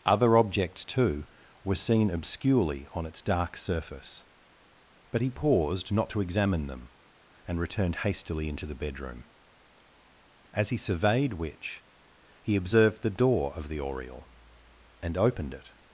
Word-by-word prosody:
Other 115 -2 +6
objects 100 -6 +3
too 75 0 +1 0.4
were 100 - 0
seen 110 0 +4
obscurely 85 - +1
on 85 -2 -4
its 80 0 -9
dark 85 0 -1
surface, 85 -5 -5 0.9
but 115 - 0
he 130 - +1
paused 95 - +1
not 110 +2 +1
to 105 - -2
examine 95 -5 0
them, 65 -2 -12 0.6
and 85 -1 -3
returned 90 0 -1
hastily 85 -6 -2
into 75 0 -6
the 75 - -9
bedroom, 65 -4 -9 1.2
as 105 0 +1
he 120 - 0
surveyed 105 +6 +2
which, 80 -4 -8 0.6
he 105 - +1
observed 110 +3 +5
the 110 - +1
door 110 - +2
of 75 -2 -8
the 75 -1 -6
oriel, 65 -2 -8 0.7
and 85 +1 -4
opened 110 - +1
it. - - -15
90 Hz, 140 wpm, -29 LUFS, 75-110 Hz, 1.2 s, Other